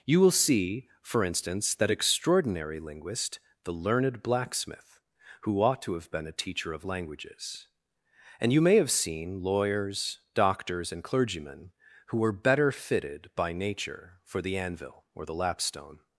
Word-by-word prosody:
You 155 Hz, +7 st, +6 dB
will 190 Hz, -1 st, +9 dB
see 125 Hz, -, +4 dB
for 115 Hz, -4 st, 0 dB
instance, 90 Hz, +3 st, 0 dB
that -, -, +2 dB
extraordinary 90 Hz, -, +2 dB
linguist 75 Hz, -1 st, -5 dB, 0.3 s
the 85 Hz, -, -5 dB
"learned 120 Hz, +7 st, 0 dB
blacksmith," 125 Hz, +1 st, -3 dB, 0.4 s
who 105 Hz, -2 st, 0 dB
ought 130 Hz, 0 st, +4 dB
to -, -, -4 dB
have 85 Hz, 0 st, -11 dB
been 80 Hz, -, -5 dB
a 80 Hz, 0 st, -13 dB
teacher 90 Hz, -3 st, -3 dB
of 80 Hz, -, -12 dB
languages; 90 Hz, -6 st, -8 dB, 0.7 s
and 115 Hz, +2 st, +2 dB
you 155 Hz, -, +7 dB
may 180 Hz, +6 st, +8 dB
have 155 Hz, -, +5 dB
seen 85 Hz, +3 st, 0 dB
lawyers, 100 Hz, +1 st, -1 dB
doctors 90 Hz, -2 st, +1 dB
and 85 Hz, +1 st, -10 dB
clergymen 90 Hz, -, -3 dB, 0.4 s
who 115 Hz, -, -2 dB
were 110 Hz, 0 st, +2 dB
better 130 Hz, +8 st, +4 dB
fitted 85 Hz, -, -4 dB
by 85 Hz, -, -1 dB
nature 95 Hz, -1 st, -6 dB
for 95 Hz, -, -5 dB
the 95 Hz, +1 st, -3 dB
anvil 90 Hz, -3 st, -7 dB
or -, -, -11 dB
the 80 Hz, -, -8 dB
lapstone. 90 Hz, +2 st, -3 dB
95 Hz, 150 wpm, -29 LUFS, 85-120 Hz, 0.7 s, will